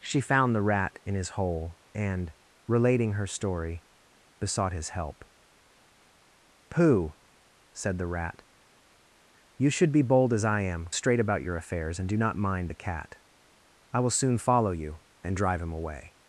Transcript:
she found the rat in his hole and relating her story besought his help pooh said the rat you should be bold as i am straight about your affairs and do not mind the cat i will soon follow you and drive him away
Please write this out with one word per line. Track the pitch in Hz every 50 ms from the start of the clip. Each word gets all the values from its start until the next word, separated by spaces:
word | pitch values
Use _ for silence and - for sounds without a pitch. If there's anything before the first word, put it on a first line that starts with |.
| -
she | - - 143
found | 127 - 139 135 131 123 117
the | 107 101
rat | 104 104 101 95 - - - _
in | - 98
his | 95 90 -
hole | - - 95 90 85 80 80 85 82 _ _ _ -
and | 104 104 98 95 92 90 82 - _ _ _ _ _ _
relating | - 117 117 117 123 127 120 117 110 101
her | 104 101
story | 92 - - - 98 90 85 82 82 85 82 _ _ _ _ _ _ _ _ _ _ _ _
besought | 107 98 - - 98 92 87
his | 82 78 -
help | - 92 82 71 64 _ - _ _ _ _ _ _ _ _ _ _ _ _ _ _ _ _ _ _ _ _ _ _ _ _ _ _ _ _ _
pooh | - 160 175 160 127 95 82 78 - _ _ _ _ _ _ _ _ _ _ _
said | _ - - 104 92 90
the | 90
rat | 87 87 85 85 82 - - - _ _ _ _ _ _ _ _ _ _ _ _ _ _ _ _ _ _ _ _ _ _ -
you | 127 147
should | - - 185 156
be | 143 151
bold | 135 117 135 131 131 120
as | 117 107 104
i | 110 107 104
am | 98 92 87 82 82 85
straight | - - - 135 120 117
about | 107 104 104 82
your | 67 87 87
affairs | 82 - - 92 85 80 80 87 98
and | 92
do | 92 104 107
not | 113 113 -
mind | 92 104 98 95 90 90
the | 82 - -
cat | - 95 87 78 - - - - _ _ _ _ _ _ _ _ _ _ _ _ _ _ -
i | 123
will | 123 123 -
soon | - 139 131 123
follow | 110 - - 123 120 113 101
you | 90 80 78 76 76 - _ _ _ _
and | - 87 95
drive | 90 101 92 90 85
him | 85 82
away | 82 80 82 80 76 64 - - _ _ _